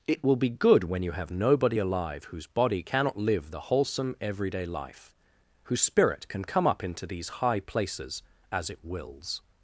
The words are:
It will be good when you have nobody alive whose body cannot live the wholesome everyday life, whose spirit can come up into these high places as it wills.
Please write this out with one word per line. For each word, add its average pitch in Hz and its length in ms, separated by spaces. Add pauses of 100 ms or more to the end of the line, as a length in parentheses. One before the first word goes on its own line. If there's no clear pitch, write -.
It 151 160
will 135 120
be 123 140
good 131 340
when 90 200
you 87 80
have 82 200
nobody 113 480
alive 90 480
whose 82 220
body 113 340
cannot 135 360
live 101 340
the 78 80
wholesome 131 640
everyday 98 440
life, 76 460 (520)
whose - 180
spirit 123 460
can 95 180
come 180 200
up - 180
into 90 220
these 85 240
high 120 300
places - 640 (280)
as 87 180
it - 120
wills. 80 600 (220)